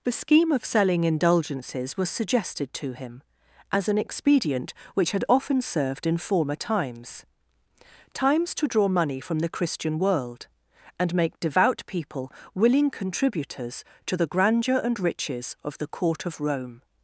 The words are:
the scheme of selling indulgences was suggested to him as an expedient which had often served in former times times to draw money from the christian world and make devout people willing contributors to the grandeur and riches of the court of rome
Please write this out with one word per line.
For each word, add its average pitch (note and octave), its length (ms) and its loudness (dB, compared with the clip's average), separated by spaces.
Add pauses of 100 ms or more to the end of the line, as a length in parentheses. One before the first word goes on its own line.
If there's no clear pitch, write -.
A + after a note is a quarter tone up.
the - 200 -4
scheme D#4+ 280 6
of C4 140 0
selling F#3 380 2
indulgences D#3 920 0
was F#3 140 -2
suggested - 640 -4
to C3 200 -8
him A#2+ 280 -12 (500)
as G3 160 0
an G#3 120 2
expedient E3 760 0 (220)
which F#3 160 2
had F#3+ 180 -2
often C4 320 4
served C3+ 460 -2
in E3 100 2
former D#3 380 0
times C3 680 -6 (920)
times D#4 420 0
to D4+ 120 0
draw G#3 200 4
money D#3 340 0
from D#3+ 200 -2
the D#3+ 140 -2
christian D#3 440 -2
world C#3 500 -2 (500)
and F3 160 0
make E3+ 240 0
devout F#3 480 2
people C#3+ 460 -6 (220)
willing B3+ 360 4
contributors F3 920 -4 (220)
to F#3 100 -2
the D#3+ 100 2
grandeur A3+ 540 2
and A#3+ 180 -2
riches C#3+ 640 -4
of D3 140 -6
the D3 120 -6
court - 360 -2
of E3 160 -6
rome C3 420 -4 (220)